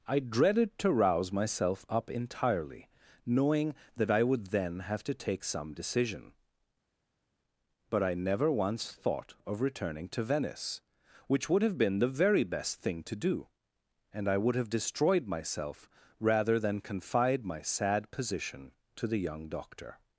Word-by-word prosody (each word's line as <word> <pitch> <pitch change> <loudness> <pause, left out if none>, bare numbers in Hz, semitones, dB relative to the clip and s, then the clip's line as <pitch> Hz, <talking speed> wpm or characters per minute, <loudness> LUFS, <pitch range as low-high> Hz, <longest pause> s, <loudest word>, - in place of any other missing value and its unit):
I 135 - +1
dreaded 190 - +3
to 195 - +4
rouse 95 - +4
myself 100 -2 0
up 115 0 -1
entirely, 120 0 -2 0.4
knowing 150 +4 +3 0.2
that 115 -2 0
I 105 +2 +6
would 120 -5 +1
then 95 -2 -1
have 105 +3 -4
to 140 - -2
take 100 -7 -4
some 75 -1 -4
decision; 120 +5 -2 1.6
but 105 - +2
I 90 -2 +1
never 100 - +1
once 105 -3 -1
thought - - -4
of 105 +3 -5
returning 90 - -3
to 115 - -3
Venice, 140 +6 -2 0.5
which 135 0 +1
would 200 - +6
have 220 -4 +2
been 100 0 +3
the 120 - +4
very 185 +10 +4
best 90 - -3
thing 80 -1 -3
to - - -7
do, - - -1 0.6
and 100 0 -6
I 100 0 +3
would 120 +4 +2
have 120 -3 -2
destroyed 150 - +2
myself 75 -4 -5 0.3
rather 110 +1 +4
than 105 -2 -1
confide 120 +5 0
my 80 -5 -6
sad 105 +4 0
position 95 - -5 0.2
to - - -3
the 110 -1 0
young 80 -3 -5
doctor. - - -10
110 Hz, 155 wpm, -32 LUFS, 95-130 Hz, 1.6 s, I